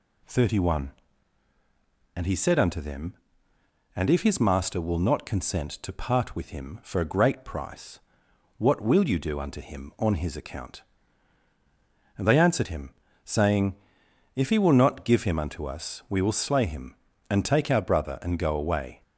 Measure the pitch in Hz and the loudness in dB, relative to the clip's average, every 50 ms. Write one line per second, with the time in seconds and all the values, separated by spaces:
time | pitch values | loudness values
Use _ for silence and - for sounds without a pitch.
0 | _ _ _ _ _ - - 123 123 104 110 101 87 87 80 76 69 67 - _ | _ _ _ _ _ -4 0 2 2 4 2 2 2 2 2 0 -2 -6 -12 _
1 | _ _ _ _ _ _ _ _ _ _ _ _ _ _ _ _ _ _ _ _ | _ _ _ _ _ _ _ _ _ _ _ _ _ _ _ _ _ _ _ _
2 | _ _ _ 87 85 90 95 85 - 175 175 160 110 85 - 82 71 76 71 67 | _ _ _ -4 -2 -2 -2 0 0 0 2 2 2 0 0 -4 -8 -8 -10 -8
3 | 76 92 - _ _ _ _ _ _ _ _ _ _ _ _ _ _ _ _ - | -10 -10 -12 _ _ _ _ _ _ _ _ _ _ _ _ _ _ _ _ -2
4 | - - 165 175 - 226 196 - 117 104 92 92 90 - - 92 82 82 85 82 | 2 2 2 2 2 0 0 2 2 2 2 2 0 -2 -4 -4 -2 -2 0 0
5 | 90 113 143 - - - 107 95 - - - 87 73 76 - - - - - - | 2 2 0 0 -2 -4 -4 -4 -4 -4 -4 -4 -6 -6 -10 -12 -12 -14 -12 -10
6 | - - 123 127 120 - - 87 82 - - 73 67 67 - - _ - - 92 | -4 -2 -2 -2 -2 -4 -8 -10 -10 -8 -10 -10 -10 -10 -12 -14 _ -4 -2 -2
7 | 82 73 - 95 110 135 135 - - - - 78 67 - - - - - - - | -2 0 2 2 2 2 2 -4 -12 -10 -8 -8 -8 -8 -14 -18 -20 -20 -20 -20
8 | _ _ _ _ _ _ _ _ _ _ _ _ 107 131 147 - 104 110 143 196 | _ _ _ _ _ _ _ _ _ _ _ _ 0 0 2 2 2 2 2 4
9 | 202 151 95 82 - 82 73 71 71 73 - - - - - 69 67 71 _ - | 4 2 0 0 0 -4 -4 -4 -6 -8 -8 -12 -12 -12 -14 -14 -14 -14 _ -2
10 | 113 110 104 78 85 82 73 76 - - - 71 62 60 - - _ _ _ _ | 0 0 0 0 -2 -4 -6 -8 -12 -12 -12 -12 -12 -14 -18 -20 _ _ _ _
11 | _ _ _ _ _ _ _ _ _ _ _ _ _ _ _ _ _ _ _ _ | _ _ _ _ _ _ _ _ _ _ _ _ _ _ _ _ _ _ _ _
12 | _ _ _ - 98 101 120 151 170 175 - - - - 85 76 69 64 _ _ | _ _ _ -2 2 4 6 6 6 4 4 2 -4 -4 -4 -8 -10 -12 _ _
13 | _ _ _ _ _ - - 117 104 101 104 101 98 98 92 - _ _ _ _ | _ _ _ _ _ -4 2 4 4 4 6 4 2 0 -2 -6 _ _ _ _
14 | _ _ _ _ _ _ _ 131 135 - 220 220 202 175 143 123 127 139 - - | _ _ _ _ _ _ _ -2 0 2 2 4 6 6 8 8 6 4 2 -2
15 | - - 120 110 - 95 82 78 76 73 - - 76 69 67 76 - - - - | 2 2 2 4 4 0 0 0 -2 -4 -6 -8 -8 -8 -8 -10 -12 -14 -14 -16
16 | _ _ 98 95 95 104 107 - - - 143 139 117 80 71 67 65 65 - _ | _ _ -2 0 0 0 0 -2 -4 0 0 0 0 0 -4 -8 -12 -14 -18 _
17 | _ _ _ _ _ _ 104 101 98 - 139 156 143 - 135 110 92 - 95 78 | _ _ _ _ _ _ 0 0 2 2 0 0 2 2 0 0 2 2 0 0
18 | - - 67 - - 87 87 82 90 78 76 76 76 82 85 76 67 62 - _ | 0 -2 -10 -8 -4 -4 -2 0 0 -2 -2 -2 -2 -2 -2 -2 -4 -8 -14 _
19 | _ _ _ | _ _ _